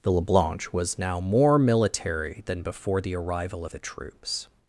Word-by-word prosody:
Villeblanche 90 -2 +2
was 90 0 -1
now 90 -1 -3
more 130 +11 +5
military 105 - +1
than 90 -1 -5
before 95 +3 -3
the 95 -2 -5
arrival 90 0 -5
of 80 - -10
the - - -13
troops. - - -7
90 Hz, 155 wpm, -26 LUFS, 85-100 Hz, -, more